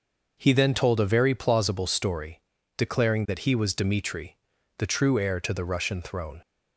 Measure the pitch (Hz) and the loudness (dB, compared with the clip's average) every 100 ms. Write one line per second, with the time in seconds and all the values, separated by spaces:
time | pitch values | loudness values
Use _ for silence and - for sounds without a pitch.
0 | _ _ _ _ 139 131 135 131 127 110 | _ _ _ _ 4 4 2 4 2 4
1 | 98 113 131 127 - 113 104 95 92 - | 4 4 2 0 2 2 2 -2 -4 -2
2 | 104 82 76 82 _ _ _ - 117 - | -2 -4 -8 -16 _ _ _ -6 -4 0
3 | 113 110 107 92 135 123 107 - 98 101 | 2 2 -2 -2 0 0 0 0 0 0
4 | - 85 85 _ _ _ _ - 107 - | -4 -10 -12 _ _ _ _ -8 -6 0
5 | 139 123 98 92 - 95 90 90 - 95 | 2 2 0 -2 -4 -4 -2 -4 -4 -6
6 | - 92 78 76 _ _ _ | -6 -8 -8 -14 _ _ _